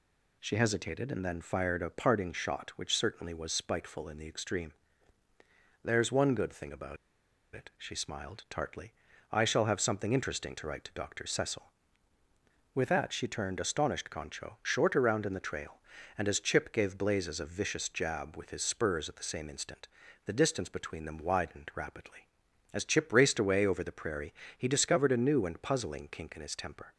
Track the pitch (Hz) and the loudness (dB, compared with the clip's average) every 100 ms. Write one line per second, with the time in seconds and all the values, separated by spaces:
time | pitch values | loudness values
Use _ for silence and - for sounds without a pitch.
0 | _ _ _ _ - 107 117 101 - 80 | _ _ _ _ -2 2 4 2 -4 -6
1 | 123 120 92 85 - 98 90 87 85 - | -4 -2 -2 -4 -2 0 2 0 -2 2
2 | 139 107 87 80 - 71 - - - - | 4 4 0 -4 -4 -4 -6 -12 -2 0
3 | 113 - 85 82 80 - - 90 - - | 0 -2 -10 -8 -4 -4 -2 -4 -4 -10
4 | 78 76 78 - - 95 80 _ _ _ | -10 -10 -12 -10 -4 -4 -4 _ _ _
5 | _ _ _ _ - _ _ _ - 117 | _ _ _ _ -20 _ _ _ 2 4
6 | 110 131 139 113 85 - 73 71 69 76 | 4 4 4 4 0 -4 -12 -10 -10 -12
7 | _ _ _ _ _ - - _ - - | _ _ _ _ _ -18 -18 _ -10 -8
8 | - 73 71 - - - 73 - 110 _ | -6 -8 -10 -12 -8 -4 -4 -6 -16 _
9 | _ - _ 110 110 135 110 101 - 104 | _ -20 _ 2 4 4 4 4 2 2
10 | 104 135 - 78 71 - 78 69 - - | 2 2 2 -4 -6 -8 -6 -8 -8 -8
11 | 71 - - - 95 - - _ _ _ | -8 -8 -6 -4 -4 -6 -12 _ _ _
12 | _ _ _ _ _ _ _ 135 127 175 | _ _ _ _ _ _ _ 0 4 2
13 | 123 - 120 - 95 92 87 - 147 85 | 2 -2 -2 -2 -2 -2 -2 2 2 0
14 | - 78 76 - - - - - 175 151 | -4 -8 -8 -10 -12 -8 -2 4 4 6
15 | 123 107 104 95 - 76 73 - - - | 4 4 0 -4 -4 -6 -8 -16 -20 -20
16 | - - 101 98 - 156 - 113 101 98 | -14 -2 0 2 4 2 4 0 0 2
17 | 101 101 85 80 78 87 101 80 - - | 2 2 0 -6 -6 -2 -2 -2 -6 -2
18 | 82 78 71 82 82 73 - - 110 82 | -2 -2 -6 -12 -12 -4 -4 2 2 2
19 | 73 - - 87 76 67 - - - _ | -4 -8 -8 -6 -8 -8 -10 -12 -18 _
20 | - - - 107 160 - 90 - - 82 | -20 -10 -4 4 4 4 -4 -6 -8 -8
21 | 78 78 80 92 82 71 73 - 73 - | -8 -6 2 2 2 -6 -12 -8 -8 -10
22 | - - _ _ _ _ _ - - - | -20 -20 _ _ _ _ _ -6 2 2
23 | - 110 139 - 98 95 101 90 85 - | 6 6 6 4 4 4 4 2 -4 -6
24 | 85 73 73 - - - 131 139 - 165 | -6 -6 -8 -12 -20 -4 0 2 4 4
25 | 139 123 127 147 90 82 - 135 95 71 | 6 4 4 4 2 -4 -2 -2 -2 -8
26 | 73 - 78 - 73 - 80 - - | -10 -12 -12 -10 -10 -8 -10 -12 -16